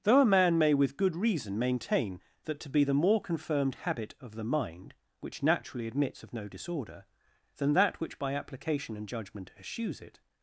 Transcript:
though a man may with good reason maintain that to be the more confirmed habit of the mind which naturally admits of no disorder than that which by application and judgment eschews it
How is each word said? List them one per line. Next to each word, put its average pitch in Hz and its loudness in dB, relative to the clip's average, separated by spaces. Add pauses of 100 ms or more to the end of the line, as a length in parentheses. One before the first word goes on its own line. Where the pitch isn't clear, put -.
though 254 6
a 269 6
man 185 6
may 156 6
with 139 2
good 185 2
reason 160 0
maintain 123 0 (240)
that 147 -4
to 143 -12
be 143 4
the 139 2
more 180 4
confirmed 143 -2
habit 127 -6
of 113 -14
the 110 -6
mind 107 -4 (240)
which 139 -8
naturally 139 0
admits 127 -2
of 113 -14
no 107 -6
disorder 98 -8 (520)
than 143 2
that 185 2
which - -6
by 135 -2
application 143 -4
and 104 -8
judgment 104 -8
eschews 202 -8
it - -18 (220)